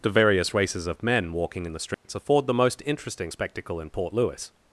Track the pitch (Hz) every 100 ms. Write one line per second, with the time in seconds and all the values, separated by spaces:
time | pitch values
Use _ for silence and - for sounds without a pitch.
0 | 113 101 107 95 87 104 98 92 85 82
1 | 113 120 85 82 85 92 85 80 - -
2 | - 98 - 143 131 123 127 - 147 147
3 | - - 82 - 95 - - 85 78 -
4 | 87 107 110 69 - _ _